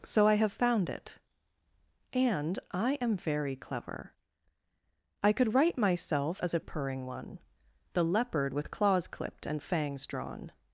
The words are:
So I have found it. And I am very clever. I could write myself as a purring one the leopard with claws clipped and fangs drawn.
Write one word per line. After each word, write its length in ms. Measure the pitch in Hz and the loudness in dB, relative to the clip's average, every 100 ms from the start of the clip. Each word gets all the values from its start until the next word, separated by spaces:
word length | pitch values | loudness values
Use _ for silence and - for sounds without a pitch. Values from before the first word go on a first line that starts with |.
So 240 | - - 208 | 2 4 6
I 80 | |
have 180 | 208 214 | 6 2
found 360 | - 240 226 175 | 2 0 2 0
it. 300 | - - - _ _ _ _ _ _ _ _ _ | -4 -10 -18 _ _ _ _ _ _ _ _ _
And 440 | 254 262 165 147 202 _ | 0 2 2 0 -2 _
I 260 | 214 240 285 | -2 0 0
am 180 | 240 | 0
very 400 | 202 165 147 143 | 0 0 0 -2
clever. 580 | 135 - 127 - - - _ _ _ _ _ _ _ _ _ _ _ | -4 -6 -6 -6 -10 -10 _ _ _ _ _ _ _ _ _ _ _
I 80 | 208 | 2
could 220 | 208 233 | 4 4
write 240 | 240 330 - | 4 2 2
myself 640 | 202 175 - 147 143 185 | 2 2 0 0 0 -2
as 140 | 175 | -2
a 60 | 165 | -2
purring 460 | - - 135 131 127 | -2 -4 -4 -4 -6
one 340 | 127 - - _ _ _ _ _ | -8 -10 -14 _ _ _ _ _
the 100 | 180 | 0
leopard 500 | 165 202 247 151 139 | 2 2 0 0 0
with 180 | 143 - | -2 -4
claws 360 | - 208 185 - | 0 2 2 0
clipped 400 | - - _ - | -6 -8 _ -6
and 160 | 151 | -6
fangs 420 | - 165 147 139 - | -2 -2 -2 -4 -6
drawn. 460 | 131 135 - 165 _ _ | -6 -6 -8 -12 _ _